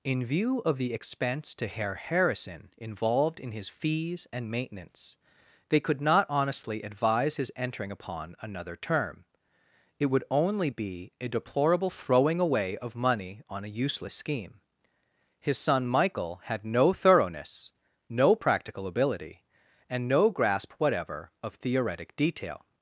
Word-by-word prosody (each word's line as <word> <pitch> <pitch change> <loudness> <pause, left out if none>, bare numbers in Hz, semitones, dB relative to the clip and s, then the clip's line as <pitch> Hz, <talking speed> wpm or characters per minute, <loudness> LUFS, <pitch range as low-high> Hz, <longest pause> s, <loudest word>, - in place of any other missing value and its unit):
In 130 -2 -1
view 220 - 0
of 160 -4 +2
the 125 -3 -2
expense 125 +5 -2
to 115 - -4
Herr 100 -2 -4
Harrison 175 - +1
involved 115 +8 0
in 125 - -9
his 105 -3 -5
fees 160 - -3
and 120 -2 -6
maintenance, 110 -6 -6 0.5
they 150 -1 +4
could 150 -3 -1
not 160 +7 +5
honestly 140 -6 +2
advise 110 +7 +1
his 135 -4 -2
entering 125 -5 -5
upon 85 -4 -10
another 90 -5 -9
term. - - -2 0.7
It 145 - +2
would 135 -2 +2
only 170 +4 +2
be 100 -7 -7
a 125 - -4
deplorable 155 - +1
throwing 150 +2 +3
away 130 - +1
of 120 -2 -9
money 120 -4 -1
on 100 0 -7
a 105 0 -10
useless 130 +5 -2
scheme. 130 - -3 0.8
His - - +1
son 130 -2 +3
Michael 95 - +1
had 110 -2 -5
no 120 +11 +5
thoroughness, 95 - +4 0.4
no - - +6
practical 95 - -1
ability, 90 - -2 0.5
and 125 -1 -3
no 145 +12 +6
grasp 100 - 0
whatever - - -1
of - - -8
theoretic 125 -2 -2
detail. 155 +3 -2
125 Hz, 140 wpm, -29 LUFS, 105-150 Hz, 0.8 s, no